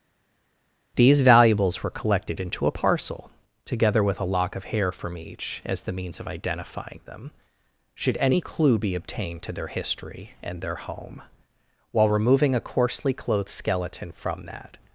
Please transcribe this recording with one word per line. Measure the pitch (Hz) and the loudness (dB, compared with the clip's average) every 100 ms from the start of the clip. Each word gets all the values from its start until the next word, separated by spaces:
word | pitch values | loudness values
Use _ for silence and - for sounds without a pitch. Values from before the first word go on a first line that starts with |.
| _ _ _ _ _ _ _ _ _ - | _ _ _ _ _ _ _ _ _ 6
These | 123 143 | 6 8
valuables | 127 117 117 104 95 - | 8 8 8 6 2 0
were | 98 | -6
collected | - 107 98 - 85 | -4 0 0 0 -6
into | 92 - 143 | -6 -2 -2
a | |
parcel, | - 196 175 - 82 - _ _ _ | 2 2 2 -2 -6 -12 _ _ _
together | - 113 110 107 | -6 2 2 4
with | 101 90 | 2 0
a | |
lock | 92 92 90 | 0 0 0
of | 95 | -4
hair | - 110 95 | -4 -2 -2
from | - 90 87 | -2 -8 -8
each, | 85 90 - - | -10 -10 -8 -8
as | - 95 | -4 -4
the | - | -2
means | 92 90 - | -4 -6 -8
of | 95 | -8
identifying | 82 87 85 85 - - - | -6 -4 -6 -6 -10 -10 -14
them, | - - 135 _ _ _ _ _ _ | -16 -14 -14 _ _ _ _ _ _
should | - - - | -4 -2 2
any | 131 175 | 2 2
clue | - - 151 113 | -2 2 4 4
be | 104 | 2
obtained | 90 - - 90 85 | -2 -4 -6 -6 -6
to | - | -8
their | 87 82 | -6 -6
history | - - - - 95 98 - | -6 -4 -6 -8 -14 -16 -12
and | 92 87 | -10 -8
their | 85 | -6
home. | 85 - 82 - - - _ _ _ _ _ _ | -6 -8 -10 -12 -16 -20 _ _ _ _ _ _
While | 113 107 | 2 4
removing | 107 110 135 143 | 4 4 4 4
a | 127 | 0
coarsely | - - 123 - 139 | -2 -2 0 0 -2
clothed | 127 - 104 98 | -2 -2 -2 0
skeleton | - - 92 87 - 90 | -2 0 -2 -4 -6 -10
from | - 90 85 87 | -8 -6 -6 -10
that | - - - _ | -14 -16 -20 _